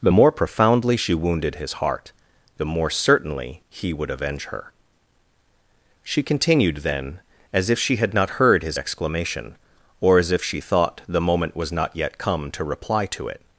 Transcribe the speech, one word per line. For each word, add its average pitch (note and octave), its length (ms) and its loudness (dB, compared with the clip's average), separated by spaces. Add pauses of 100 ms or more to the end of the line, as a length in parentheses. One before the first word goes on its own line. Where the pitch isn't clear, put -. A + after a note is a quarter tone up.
The G2+ 80 6
more A2+ 220 8
profoundly A#2 640 2
she - 160 -2
wounded D#2+ 440 0
his D2 180 -8
heart, - 380 -4 (440)
the - 80 -4
more D#2+ 240 0
certainly D2 800 -2
he F2+ 240 -6
would D2 180 -4
avenge C#2+ 360 -6
her. - 260 -12 (1300)
She - 180 -2
continued, C3+ 600 2
then, C#2+ 380 -4 (320)
as F#2+ 160 0
if A#2 120 2
she C3 160 0
had G#2 180 -2
not G2 240 0
heard G#2+ 240 4
his D#2 160 -6
exclamation, D#2 800 -6 (460)
or F#2 180 6
as F2 140 2
if E2+ 100 -2
she - 160 -6
thought - 480 0
the F2 140 0
moment E2+ 340 0
was E2 160 -6
not E2 240 -4
yet D#2 240 -6
come D#2 340 -4
to - 120 -8
reply G2+ 420 -4
to - 220 -10
it. G1+ 120 -12 (180)